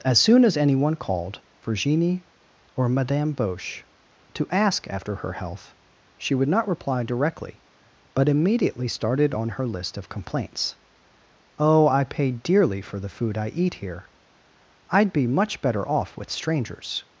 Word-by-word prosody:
As 130 -3 +4
soon 240 - +9
as 210 -10 +4
anyone 145 +1 +3
called, 95 - -5 0.2
Virginie 160 - 0 0.5
or 130 -2 +1
Madame 140 +4 0
Boche, 95 -9 -5 0.5
to - - -3
ask 195 +2 +2
after 100 +1 -6
her - - -7
health, - - -10 0.4
she - - -2
would 135 0 +2
not 215 +8 +2
reply 135 -9 -2
directly, 130 +7 -3 0.5
but 135 +1 +3
immediately 150 - +2
started 130 +5 0
on 115 +1 -2
her 130 - -2
list 95 -2 -6
of 100 - -13
complaints: 105 -4 -4 0.8
"Oh, 155 0 +6
I 140 -1 +4
pay 135 +1 -1
dearly 125 - +2
for 100 0 -9
the 100 0 -9
food 110 -3 -3
I 110 0 -3
eat 175 +7 -1
here. 90 -3 -11 0.8
I'd 200 0 +4
be 140 -5 +2
much 200 - 0
better 115 -8 -1
off - - -2
with - - -10
strangers. 155 -8 -3
135 Hz, 155 wpm, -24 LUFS, 110-160 Hz, 0.8 s, soon